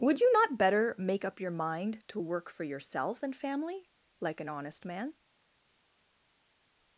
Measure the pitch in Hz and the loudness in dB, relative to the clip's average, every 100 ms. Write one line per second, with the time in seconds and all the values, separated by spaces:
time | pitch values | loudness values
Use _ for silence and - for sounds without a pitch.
0 | 247 277 480 440 440 247 190 208 233 - | 4 6 6 6 4 4 4 4 2 0
1 | 185 196 190 - 185 170 160 160 208 220 | -2 0 -2 -6 -6 -2 -2 -2 -4 -6
2 | - - 165 170 170 - 156 139 - 151 | -10 -8 -4 -4 -6 -10 -8 -6 -4 -2
3 | 143 240 269 262 277 277 320 381 _ _ | -2 -2 -6 -4 -4 -4 -4 -8 _ _
4 | _ _ 175 156 156 147 147 - 185 175 | _ _ -6 -6 -8 -8 -8 -10 -10 -8
5 | 262 - _ _ _ _ _ _ _ _ | -8 -12 _ _ _ _ _ _ _ _
6 | _ _ _ _ _ _ _ _ _ | _ _ _ _ _ _ _ _ _